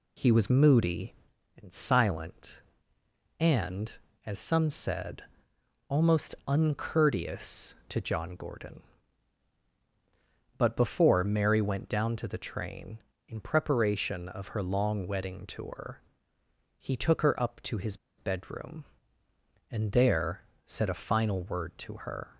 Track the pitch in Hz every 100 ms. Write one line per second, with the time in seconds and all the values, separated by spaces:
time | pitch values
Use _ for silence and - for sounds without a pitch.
0 | _ - 123 113 104 127 151 127 92 87
1 | 95 _ _ _ _ - 95 - - 127
2 | 110 80 82 - - - _ _ _ _
3 | _ _ _ _ 165 131 87 92 107 -
4 | _ _ - 101 - 160 156 - - 87
5 | 92 - - _ _ _ _ _ _ 143
6 | 165 160 - - - 143 156 147 - 160
7 | 151 110 80 82 - - - - _ 113
8 | - 90 85 90 85 85 - - _ _
9 | _ _ _ _ _ _ _ _ _ _
10 | _ _ _ _ _ _ 117 - 123 -
11 | 160 92 98 104 104 110 101 98 101 104
12 | 113 113 104 110 - - 90 92 92 113
13 | _ _ _ 110 - 156 - 127 107 104
14 | - 92 90 101 98 110 92 95 104 107
15 | 92 98 95 92 90 - - - - -
16 | _ _ _ _ _ _ _ _ - 131
17 | - 160 151 - 123 - - 104 107 -
18 | _ _ - 92 - - - 156 - _
19 | _ _ _ _ _ _ _ 113 107 120
20 | 127 82 80 90 _ _ - - 98 87
21 | - 110 110 95 90 87 80 - - -
22 | - - -